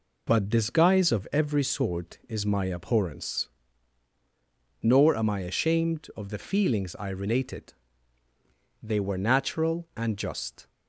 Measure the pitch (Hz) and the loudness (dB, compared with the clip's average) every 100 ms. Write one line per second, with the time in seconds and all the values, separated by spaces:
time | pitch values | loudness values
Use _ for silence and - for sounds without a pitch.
0 | _ _ - 113 101 113 107 - 170 190 | _ _ 0 2 4 0 2 4 4 4
1 | 180 107 104 143 151 147 135 - 113 87 | 2 0 0 -2 0 0 0 -2 -2 -2
2 | 87 - - 110 104 101 95 87 - 113 | -6 -16 -8 -2 0 0 0 -4 0 0
3 | 90 73 - - - _ _ _ _ _ | 0 -6 -8 -6 -8 _ _ _ _ _
4 | _ _ _ _ _ _ _ _ 117 131 | _ _ _ _ _ _ _ _ 4 6
5 | 151 113 107 101 90 - 160 165 165 165 | 6 4 0 0 -2 -2 0 0 0 -4
6 | - - 101 101 - 202 185 110 92 - | -8 -12 -8 -8 -2 0 2 0 -2 -6
7 | 101 95 98 127 131 85 - _ _ _ | -6 -4 0 0 -2 -10 -14 _ _ _
8 | _ _ _ _ _ _ _ _ 107 107 | _ _ _ _ _ _ _ _ -2 -2
9 | 98 92 104 135 - - 160 170 170 - | 0 0 2 0 0 -2 -2 -2 -8 -6
10 | 117 101 92 76 - - - _ | -4 -2 -6 -6 -12 -14 -20 _